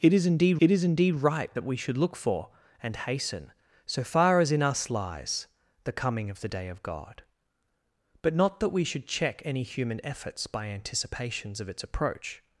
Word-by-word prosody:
It 165 +1 +9
is 195 -3 +6
indeed 175 0 +5
it 165 +3 +8
is 195 -3 +5
indeed 175 0 +4
right 150 +2 +1
that 120 - -5
we 130 0 -2
should 130 0 -3
look 175 +3 +1
for, - - -2 0.3
and 115 -3 -5
hasten, 125 +5 -4 0.3
so 130 - -2
far 175 +6 +6
as 165 -3 +4
in 150 -1 +3
us 140 -3 +1
lies, 90 - -3 0.4
the - - -3
coming 115 -5 -2
of 100 - -12
the 110 - -5
Day 95 -2 -7
of 90 +3 -12
God; 80 -5 -10 1.0
but 160 -1 +2
not 195 +3 +3
that 210 -2 +2
we 185 -1 +1
should 145 -5 -4
check 160 -1 -1
any 135 -4 -2
human 120 -3 -4
efforts - - -6
by 105 - -6
anticipations 115 0 -4
of 105 - -8
its 95 - -7
approach. - - -4
130 Hz, 195 wpm, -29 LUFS, 110-165 Hz, 1.0 s, It